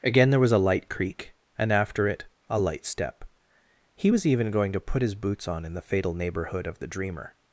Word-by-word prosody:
Again 130 +1 +7
there 135 -1 +5
was 125 -2 +6
a 110 - +7
light 95 -2 +2
creak, - - -6 0.2
and 110 0 +1
after 105 0 +3
it 105 - -4 0.2
a - - +1
light - - -2
step. - - -4 0.7
He 200 - +3
was 220 -4 +4
even 120 -7 +3
going 100 -2 +1
to 95 - -2
put 135 - -3
his 115 -5 0
boots 100 0 -4
on 80 -2 -5
in 80 - -10
the 90 - -7
fatal 95 -2 -2
neighborhood 90 +1 -4
of - - -8
the - - -9
dreamer. 95 -2 -8
100 Hz, 225 wpm, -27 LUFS, 95-115 Hz, 0.7 s, Again